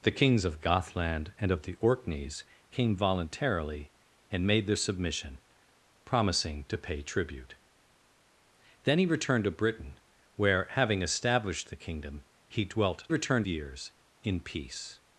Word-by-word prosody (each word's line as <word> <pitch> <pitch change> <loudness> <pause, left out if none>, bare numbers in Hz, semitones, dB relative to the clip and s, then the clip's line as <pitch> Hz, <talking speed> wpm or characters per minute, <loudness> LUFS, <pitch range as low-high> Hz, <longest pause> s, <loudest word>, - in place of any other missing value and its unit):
The - - +5
kings 125 -8 +5
of 80 -4 -3
Gothland 85 -1 0
and 95 -3 +1
of 95 - 0
the 90 - -8
Orkneys 85 - 0 0.3
came 115 -5 +2
voluntarily 80 -5 -1 0.4
and 90 +1 0
made 105 0 +5
their 105 0 +2
submission, 90 -6 -2 0.7
promising 75 -3 +2
to - - -2
pay 75 -1 -7
tribute. 65 -2 -5 1.3
Then 140 +4 +5
he 185 - +6
returned 145 -8 +2
to 100 - +1
Britain, 110 - -2 0.4
where, 100 -2 +4
having 110 -8 +3
established 105 +1 +1
the - - -11
kingdom, 75 -3 -10 0.3
he 110 - -1
dwelt 95 -1 -1
returned 135 -7 +2
years 75 -7 -6 0.3
in 90 -4 -1
peace. - - -9
95 Hz, 135 wpm, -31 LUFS, 80-110 Hz, 1.3 s, he